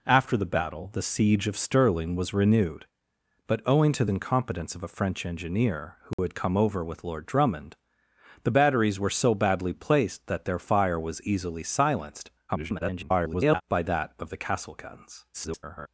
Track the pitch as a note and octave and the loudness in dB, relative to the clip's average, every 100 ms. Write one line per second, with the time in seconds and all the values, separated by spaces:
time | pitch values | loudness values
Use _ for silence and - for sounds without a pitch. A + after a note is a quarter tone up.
0 | - C3 - A#2 F2+ D#2 D#2+ D#2 G2 G2 | 6 4 4 -2 0 -2 -2 -8 -8 -6
1 | - - G#2 G#2 G#2 F#2+ - C3 B2+ E2 | -6 2 4 4 0 -4 0 2 4 2
2 | E2 F2 F2+ G2+ G2+ A2+ F2 D2+ - _ | -2 -2 -2 2 6 6 2 -4 -18 _
3 | _ _ _ _ - A2 B2 C#3+ D3+ - | _ _ _ _ -4 -2 2 4 4 2
4 | G#2+ F#2+ - B2+ B2 F2 D#2+ F2 E2+ - | 0 0 0 -2 -2 -6 -8 -10 -12 -2
5 | G2 F2 F2 E2+ F2 F#2+ B2 D#2 D2+ - | -2 -2 -6 -6 -4 0 0 -2 -8 -18
6 | - - F2+ - F#2+ F#2+ A2 G2 E2 D2+ | -10 -4 -4 -2 0 2 2 0 -6 -8
7 | F2 D#2 D#2+ C3 C#3+ D#2 D2 - _ _ | -8 -8 -2 2 2 0 -12 -20 _ _
8 | _ _ - - - A#2+ C#3+ C3 G#2+ G2 | _ _ -20 -6 0 4 4 4 2 2
9 | G2+ - B2+ G#2 G#2 F#2 F2+ - - D3+ | -2 2 2 4 2 2 -2 -6 2 2
10 | G#2 - - F#2+ - F2 - G#2 F#2+ E2+ | 2 -6 -8 -6 -4 -6 0 2 2 0
11 | D#2+ D#2 - G2 F2 E2 D#2+ - D3 A#2 | -4 -6 -2 -2 -2 -8 -6 0 0 0
12 | D2 - - _ _ G2 D#2 F#2 G2+ F2+ | -6 -14 -20 _ _ -6 -4 -4 -4 -6
13 | D#2 F#2 D#2+ F2 D3 D3+ _ F2+ E2+ E2 | 0 0 2 0 2 2 _ -2 0 -2
14 | C#2+ - E2 F2+ - G2 - E2 - - | -4 -10 -12 -10 -6 -6 -6 -16 -16 -18
15 | - - _ - - D#2+ D2+ D2+ C#2+ | -20 -20 _ -14 -10 -10 -12 -16 -16